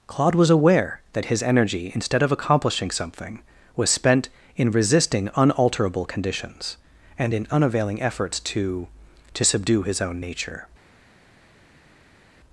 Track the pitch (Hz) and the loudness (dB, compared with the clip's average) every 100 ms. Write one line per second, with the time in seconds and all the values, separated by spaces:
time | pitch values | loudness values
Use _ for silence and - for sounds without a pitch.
0 | - - 156 175 165 160 156 175 87 - | -10 0 2 4 6 6 6 4 0 -8
1 | _ 110 - 110 123 123 107 90 87 113 | _ -6 -2 -2 2 2 2 -2 -6 -8
2 | - 127 143 139 - 151 123 - 92 - | -2 0 0 -2 2 2 2 -2 -6 -6
3 | 85 - - 110 _ _ _ - 110 - | -8 -12 -14 -14 _ _ _ -2 0 2
4 | 127 131 - _ _ - 120 110 104 160 | 4 2 0 _ _ -2 2 2 4 2
5 | - 107 98 - 135 143 123 - 98 92 | 2 -2 -2 2 2 4 0 2 -2 -2
6 | 87 - 95 - - - - - _ _ | -6 -4 -4 -4 -10 -12 -14 -14 _ _
7 | - - 120 113 107 147 143 113 104 104 | -20 -6 -2 -2 -2 0 2 0 -2 -2
8 | 127 - 123 - - 110 98 92 87 - | -4 -4 -6 -6 -6 -4 -4 -6 -10 -18
9 | - - - - 120 113 98 113 95 95 | -20 -20 -16 -2 0 0 2 0 0 -4
10 | 92 87 90 80 - - - - _ _ | -4 -6 -10 -10 -10 -12 -18 -20 _ _
11 | _ _ _ _ _ _ _ _ _ _ | _ _ _ _ _ _ _ _ _ _
12 | _ _ _ _ _ | _ _ _ _ _